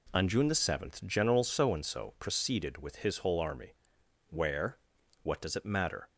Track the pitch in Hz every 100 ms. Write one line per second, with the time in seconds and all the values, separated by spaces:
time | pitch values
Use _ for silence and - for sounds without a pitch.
0 | - 92 92 110 147 156 - 73 - -
1 | 98 104 110 123 123 - 139 82 73 -
2 | 104 - - - - 117 73 - 71 -
3 | 107 - 95 85 80 67 52 _ _ _
4 | _ _ _ 80 78 71 104 - _ _
5 | _ _ 80 76 - - 104 101 87 -
6 | -